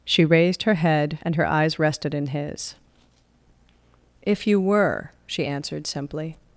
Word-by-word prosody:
She 175 - +5
raised 170 +2 +4
her 215 -1 +4
head 155 -2 +1
and 165 -1 -2
her 165 - +2
eyes 155 0 +1
rested 155 -1 -1
in 145 -1 -3
his. 145 +1 -7 1.5
"If 205 +1 -1
you 205 -1 +5
were," 195 - +1
she - - -3
answered 140 - -6
simply. 155 +2 -7
155 Hz, 145 wpm, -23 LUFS, 150-175 Hz, 1.5 s, She